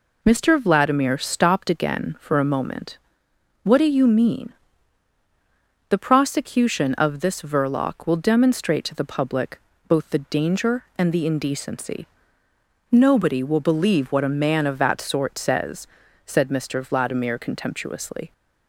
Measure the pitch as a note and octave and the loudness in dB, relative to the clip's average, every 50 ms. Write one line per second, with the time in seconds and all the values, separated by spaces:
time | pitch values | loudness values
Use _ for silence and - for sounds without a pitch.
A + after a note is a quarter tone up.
0 | _ _ _ _ _ G#3+ A#3 - - E4 D#4+ D4 A#3+ F#3 D#3+ D3+ C#3+ C#3+ D3 C#3+ | _ _ _ _ _ 4 4 4 4 4 2 4 4 4 4 4 4 2 2 0
1 | C3+ B2+ C3 D3+ - - - - - E3+ F#3 - _ - E3+ - - - - - | 0 0 -2 -4 -4 -8 0 2 2 2 2 2 _ -4 -2 -2 -2 -4 -4 -4
2 | - D#3+ D#3 - - - D#3 C#3+ C#3 C#3+ C#3+ C3+ B2+ - - - - - - _ | -6 -8 -10 -12 -4 -2 0 0 2 0 -2 -2 -4 -6 -8 -10 -12 -14 -18 _
3 | _ _ _ _ _ _ _ _ _ _ _ _ _ F#3 A#3+ C#4+ D#4 D#4 C#4 C4 | _ _ _ _ _ _ _ _ _ _ _ _ _ 2 4 4 4 2 2 4
4 | C4 A#3+ G#3+ A3 A#3 A3 C3 - - - - _ _ _ _ _ _ _ _ _ | 4 4 4 4 2 2 0 -4 -8 -14 -18 _ _ _ _ _ _ _ _ _
5 | _ _ _ _ _ _ _ _ _ _ _ _ _ _ _ _ _ _ G#3 F#3+ | _ _ _ _ _ _ _ _ _ _ _ _ _ _ _ _ _ _ -4 -4
6 | - - C4 C4 C#4 - - D#4 - - - B3 A#3+ A3+ - - D3+ C3 - - | 4 4 4 4 4 2 -2 -4 -4 -2 0 0 0 0 0 0 0 0 2 0
7 | D#3 D3+ C#3+ C#3+ E3+ F#3 - - - D3 D3 C#3+ C3+ C3+ C#3 C#3+ C#3+ - - - | 0 -2 0 -2 -4 -4 -4 -4 -8 -2 -2 0 0 0 -2 -4 -4 -6 -6 -6
8 | - - E3+ E3 - A3 A3+ A#3 B3+ B3+ B3 - - - D#3 D3 - - - - | -2 -2 -2 0 2 2 2 4 4 2 0 -2 -2 -2 -2 -2 -2 -8 -8 -8
9 | D3 - - - C3+ C#3 - C3 B2 - - _ _ _ _ _ _ _ E3 D#3 | -8 -6 -4 -6 -4 -2 -2 -4 -4 -6 -10 _ _ _ _ _ _ _ 0 0
10 | - _ - D3 C#3 _ - D3+ D3+ E3 F#3 F#3+ - A#3 A#3+ B3+ _ _ _ - | 0 _ -4 -4 -4 _ -4 -2 0 0 -2 0 -2 -2 -4 -4 _ _ _ -2
11 | F3+ E3+ D#3+ F3 D3 D#3+ D#3+ D3 D3 C#3 C#3+ - - - - - - - - - | -2 0 0 0 -2 -2 -2 -2 -2 -4 -6 -6 -8 -12 -12 -12 -10 -10 -10 -10
12 | - _ _ _ _ _ _ _ _ _ _ _ _ _ _ _ _ _ - A#3+ | -12 _ _ _ _ _ _ _ _ _ _ _ _ _ _ _ _ _ 4 6
13 | C4 C4+ C#4 A#3 F3+ D#3 C3+ B2+ C3 C#3 D#3 D#3 C#3+ E3+ D#3+ D#3 E3 G#3+ G3+ D3+ | 6 6 4 4 2 0 -2 -2 -2 0 -2 0 2 2 0 2 2 2 2 2
14 | C3 - D3 C#3 C#3 C3+ C#3+ C#3+ D3 D3+ D#3+ D#3+ D3+ C#3+ C3+ C3 C#3 B2+ - - | 0 0 0 0 0 0 0 0 0 0 0 0 0 -2 0 0 0 0 0 -2
15 | - - - C#3 C#3 - _ - - - C3 - - D2 - - - _ _ _ | -4 -4 -4 -2 -2 -4 _ -4 -2 0 0 0 -2 -6 -10 -14 -16 _ _ _
16 | _ _ _ _ _ - - D#3 C#3 C3 C#3 C3 - - - C3 B2+ - C3+ C3 | _ _ _ _ _ -2 0 0 0 0 -2 -6 -6 -4 -8 -8 -4 -2 -2 -2
17 | B2+ B2+ C3 B2+ B2 A#2+ A#2 A#2+ - - C3 - - - - - - - - - | 0 0 -2 -4 -2 -4 -4 -6 -6 -8 -8 -6 -6 -8 -8 -8 -10 -10 -10 -10
18 | - - - - - - _ _ _ _ _ _ _ | -12 -10 -10 -12 -12 -12 _ _ _ _ _ _ _